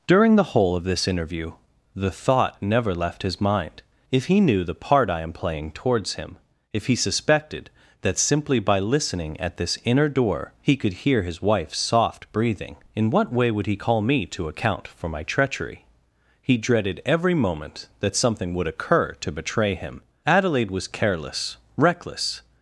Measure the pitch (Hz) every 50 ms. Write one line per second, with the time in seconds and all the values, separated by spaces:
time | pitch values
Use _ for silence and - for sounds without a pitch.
0 | _ - 175 196 226 226 220 208 175 - - 123 98 90 90 87 85 92 92 -
1 | - 98 92 87 82 78 85 82 82 82 - _ _ _ _ _ _ _ _ 95
2 | 98 95 - - - - 131 131 107 - - _ 104 101 107 123 117 104 90 85
3 | 87 85 - - - 95 90 - 101 101 104 101 80 76 - - _ _ _ _
4 | _ _ - 131 127 - 185 208 202 151 107 92 90 82 78 - - - 143 139
5 | 120 95 85 82 80 82 85 - - 87 80 76 78 78 - - - 127 123 113
6 | 90 - - - 80 78 87 - _ _ _ _ _ _ - 110 - - 123 -
7 | - 101 - - - - 151 151 - - - 65 - - _ _ _ _ _ _
8 | - 98 90 - - - 143 151 147 147 135 117 95 104 101 95 98 107 131 151
9 | 147 - - 87 80 78 76 - 85 85 - - 87 - - - - 117 123 139
10 | 151 151 131 131 127 104 85 67 - - _ _ _ - 139 - - 107 90 -
11 | - 143 135 110 90 90 82 - - 101 110 98 78 - - - - - - 117
12 | 110 87 - - - _ - 107 117 120 107 - - - 76 - - - _ 110
13 | 110 110 139 202 226 147 127 120 123 120 110 104 101 104 101 98 - - 117 110
14 | 104 117 147 135 90 - - - 85 78 78 - - 110 92 - - - - _
15 | - 82 78 73 78 - - - 139 135 - - 78 57 - - _ _ _ _
16 | _ _ _ _ _ _ _ _ _ - 127 113 107 - 120 110 95 98 90 -
17 | - 123 156 165 170 180 180 160 113 92 85 76 76 71 - - - _ _ _
18 | - 101 - - - 120 107 - 92 87 87 87 87 80 - - - - 170 156
19 | 95 73 78 _ - - 76 80 78 - - 117 107 101 95 82 85 71 62 65
20 | _ _ _ _ _ 147 165 196 190 185 151 127 117 95 92 95 - - - -
21 | 117 107 92 80 73 65 - - - - - - _ _ _ - 139 175 175 175
22 | - - - - - - - - _ _ _ _